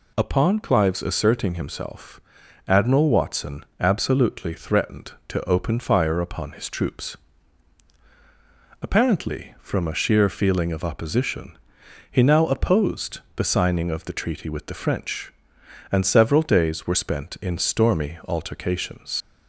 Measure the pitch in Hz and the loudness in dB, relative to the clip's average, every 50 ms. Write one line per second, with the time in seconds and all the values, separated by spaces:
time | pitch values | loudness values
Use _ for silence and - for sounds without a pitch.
0 | _ _ _ - 110 - - 139 143 175 208 214 - - 135 110 101 95 90 - | _ _ _ -4 -2 0 2 2 2 2 2 0 0 2 2 4 4 2 0 0
1 | - 90 - - - 107 123 - - 92 87 85 73 - - - - 50 50 - | -4 -4 -2 2 2 2 2 2 -2 -4 -2 -4 -6 -8 -8 -8 -10 -10 -10 -14
2 | - - - - _ _ _ - - - - _ _ - 95 98 107 120 131 139 | -18 -20 -20 -20 _ _ _ -20 -20 -20 -20 _ _ 2 2 4 4 4 2 2
3 | 156 156 120 92 76 - - - - 78 71 73 - _ _ _ - 101 98 98 | 2 4 2 2 2 0 -6 -10 -8 -8 -10 -10 -12 _ _ _ 2 2 2 2
4 | - - 131 139 127 104 - - - 85 82 - - - 107 104 - - - 78 | 0 0 2 4 2 2 0 -4 -6 -6 -6 -6 -4 2 2 2 2 0 -10 -14
5 | - - - _ _ - - - - - 92 92 - - 110 120 - - 117 95 | -16 -16 -20 _ _ -6 -6 -4 0 2 0 0 2 -2 -4 -2 0 2 2 4
6 | 82 80 80 87 87 - - - 76 73 - - - - - - 101 - - - | 4 2 2 0 -2 -2 -4 -6 -6 -8 -10 -12 -12 -12 -4 -2 -4 -4 -4 -8
7 | - - - _ _ _ _ _ _ _ _ _ _ _ _ _ _ _ _ _ | -14 -14 -14 _ _ _ _ _ _ _ _ _ _ _ _ _ _ _ _ _
8 | _ _ _ _ _ _ _ _ _ _ _ _ _ _ - _ - - - 202 | _ _ _ _ _ _ _ _ _ _ _ _ _ _ -14 _ -4 2 2 4
9 | 254 262 208 - - 104 78 62 - - - - _ - - 98 87 80 78 - | 4 4 2 0 0 -6 -6 -6 -8 -16 -20 -20 _ -4 -2 -2 0 -2 -2 -4
10 | - - 110 107 104 98 - - 104 95 92 90 85 85 82 76 85 82 76 - | 0 2 4 4 4 4 2 0 0 2 2 2 0 -2 -4 -4 -4 -6 -6 -6
11 | 82 78 - - - - - - - 87 - - _ _ _ _ - - - - | -8 -2 -2 -2 -2 -2 -8 -10 -12 -16 -20 -20 _ _ _ _ -20 -20 -20 -20
12 | - _ - - 120 139 151 156 165 - 135 - - - 180 220 214 143 82 - | -20 _ 2 4 4 6 6 4 4 2 0 0 2 2 2 2 2 0 -2 -4
13 | - - - - _ _ _ - - - - 107 90 90 90 85 85 87 82 82 | -8 -10 -12 -14 _ _ _ -6 -4 0 2 2 2 2 2 0 0 -2 -2 -4
14 | - - 80 - - 85 78 - - 82 78 76 - - 90 - - 151 135 78 | -4 -8 -8 -6 -6 -6 -6 -6 -6 -6 -6 -6 -8 -8 -12 -4 -2 -2 -2 -2
15 | - - - - - - _ _ _ _ _ _ _ - - - - - - 95 | -4 -8 -10 -10 -12 -16 _ _ _ _ _ _ _ -20 -20 -20 -6 -2 0 0
16 | 95 - - 117 113 120 143 156 160 - 107 90 82 80 80 - - - 90 - | 0 4 6 6 6 6 4 2 2 4 2 4 4 2 -2 -4 -4 -2 -2 -2
17 | - - 80 71 71 - - - - 92 87 85 - - - - 113 117 101 80 | -2 -4 -6 -6 -6 -10 -12 -8 -6 -6 -4 -2 -4 -4 0 2 2 4 4 0
18 | 76 73 82 - - - 87 82 - - - - - 92 90 85 - - - - | -2 -4 -8 -12 -8 -6 -6 -4 -4 -8 -12 -6 -4 -4 -2 -2 -4 -10 -12 -18
19 | - - - - _ _ _ _ _ | -12 -10 -10 -10 _ _ _ _ _